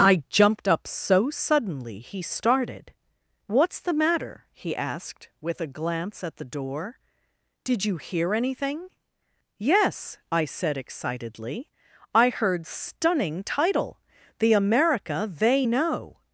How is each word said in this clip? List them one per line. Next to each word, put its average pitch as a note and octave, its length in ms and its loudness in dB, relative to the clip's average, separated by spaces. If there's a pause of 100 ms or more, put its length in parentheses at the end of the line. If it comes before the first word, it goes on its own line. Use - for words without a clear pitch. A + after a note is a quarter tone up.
I F#3+ 260 6
jumped G#3 380 4
up F3+ 200 2
so G3+ 420 2
suddenly D3+ 680 -2
he F#3 240 -8
started. A#3 680 -2 (540)
"What's B3+ 340 2
the F4 140 -2
matter?" D#4 580 -2
he - 240 -6
asked - 540 -6 (120)
with E3 200 -4
a D#3+ 60 -4
glance E3 560 -4
at E3 140 -8
the D#3 60 -8
door. C#3+ 540 -6 (680)
"Did A3 220 0
you G3 120 0
hear F3 360 -2
anything?" C#4 560 -2 (680)
"Yes," D4 580 0 (140)
I E3 140 2
said D3 300 -2
excitedly. B2 920 -6 (460)
"I A#3+ 160 6
heard F#3 340 0
stunning G3+ 760 -2
title! C#4 560 -2 (400)
The A3+ 140 4
America G3+ 800 2
They A#3+ 360 2
Know!" A#3 540 -2 (140)